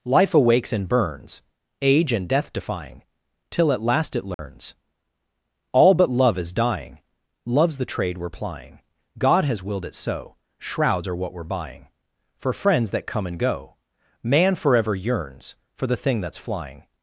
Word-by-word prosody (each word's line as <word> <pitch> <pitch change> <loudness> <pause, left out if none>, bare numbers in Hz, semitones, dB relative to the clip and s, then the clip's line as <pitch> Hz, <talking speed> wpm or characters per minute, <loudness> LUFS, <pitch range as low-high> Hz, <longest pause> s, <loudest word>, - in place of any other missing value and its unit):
Life 185 +10 +4
awakes 125 -5 +5
and 100 -4 -2
burns, 90 - -1 0.4
Age 140 +2 +4
and 100 -6 -1
death - - 0
defying, - - -8 0.5
Till 165 -4 +3
at 125 -5 -1
last 125 +6 +1
it 120 - -2
learns 95 -2 -6 1.0
All 185 +9 +9
but 180 -3 +4
Love 125 -6 +3
is 85 -1 -5
dying; 115 +5 -2 0.5
Love's 145 +5 +2
the 130 - -2
trade 90 -5 -2
we're 85 0 -6
plying, 80 - -10 0.4
God 170 +7 +4
has 120 -8 -1
willed 95 -1 -5
it - - -10
so; - - -2 0.2
Shrouds - - -1
are 90 -2 -4
what 90 0 -5
we're 85 -2 -9
buying 80 -7 -8 0.5
For - - -2
friends 115 -5 +2
that - - -3
come 105 -4 -3
and 85 -1 -7
go. - - -2 0.5
Man 165 +11 +4
forever 115 - +2
yearns 95 - -4 0.2
For 130 - -3
the 125 0 0
thing 125 -5 -1
that's 85 -3 -5
flying. - - -8
115 Hz, 165 wpm, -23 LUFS, 90-135 Hz, 1.0 s, All